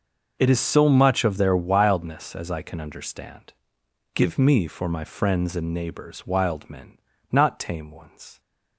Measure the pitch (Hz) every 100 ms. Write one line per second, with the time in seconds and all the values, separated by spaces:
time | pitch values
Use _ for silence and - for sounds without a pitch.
0 | _ _ _ _ 127 127 - 151 151 131
1 | 135 - 113 98 95 92 87 95 104 92
2 | 85 78 - 87 85 80 - 85 78 -
3 | - - - 69 - _ _ _ _ _
4 | _ - 175 - 135 131 82 - 90 80
5 | 80 - 101 92 87 87 82 85 85 -
6 | 60 - - 92 92 78 - 65 64 _
7 | _ _ _ 135 147 - - 82 76 73
8 | 78 _ - - _ _ _